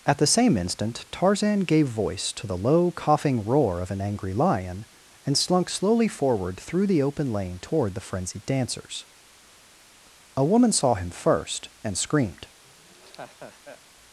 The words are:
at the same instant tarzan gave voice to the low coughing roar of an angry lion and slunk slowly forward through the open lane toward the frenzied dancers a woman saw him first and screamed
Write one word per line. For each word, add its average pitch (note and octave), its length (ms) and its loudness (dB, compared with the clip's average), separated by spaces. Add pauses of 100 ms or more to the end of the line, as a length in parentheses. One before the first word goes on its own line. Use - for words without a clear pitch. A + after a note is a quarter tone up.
at C#3+ 140 4
the D3 100 4
same A3+ 300 4
instant G2+ 540 -4
tarzan G3+ 500 2
gave D#3 260 4
voice G2+ 460 -4
to - 140 -10
the F#2 100 -4
low D#3 320 4
coughing D3 560 0
roar A2 340 2
of F2+ 120 -4
an G2 100 -4
angry G2+ 320 -4
lion G2+ 520 -2 (400)
and C#3+ 120 0
slunk F3+ 320 0
slowly A3+ 380 0
forward G2+ 520 -2
through F#3+ 280 -2
the E3+ 160 2
open C#3+ 280 -2
lane F#2 280 -4
toward B2 340 -2
the F#2+ 80 -8
frenzied F#2+ 460 -8
dancers - 580 -6 (1300)
a C3+ 100 2
woman A3+ 260 4
saw B2+ 240 4
him F2+ 160 -6
first - 580 -2 (140)
and G2+ 120 -4
screamed - 520 -2 (1700)